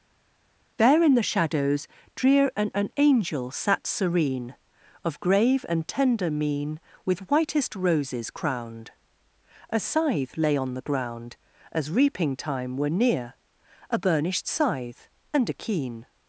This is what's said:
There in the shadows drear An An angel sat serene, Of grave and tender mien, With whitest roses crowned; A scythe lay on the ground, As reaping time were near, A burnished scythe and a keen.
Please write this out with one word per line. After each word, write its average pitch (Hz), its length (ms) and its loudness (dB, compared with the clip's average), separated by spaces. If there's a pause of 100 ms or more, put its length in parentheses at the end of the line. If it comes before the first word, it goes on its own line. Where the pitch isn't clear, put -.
(760)
There 294 280 6
in 277 100 6
the 233 80 4
shadows 147 640 0 (300)
drear 277 400 4
An 208 180 -2
An 202 240 -2
angel 202 520 2
sat - 360 0
serene, 143 680 -2 (460)
Of - 180 -4
grave 220 480 2
and 165 200 -2
tender 240 420 0
mien, 151 500 -2 (260)
With 185 240 -2
whitest 302 440 0
roses 151 540 0
crowned; 117 600 -6 (800)
A 220 100 0
scythe 247 560 -2
lay 151 200 2
on 131 180 -2
the 127 120 -8
ground, 120 500 -6 (360)
As 151 180 -4
reaping 180 460 0
time 127 400 -6
were 147 140 0
near, 165 440 0 (540)
A 220 100 -2
burnished 175 500 0
scythe 135 600 -4 (240)
and 254 160 2
a - 60 -4
keen. 127 520 -4 (220)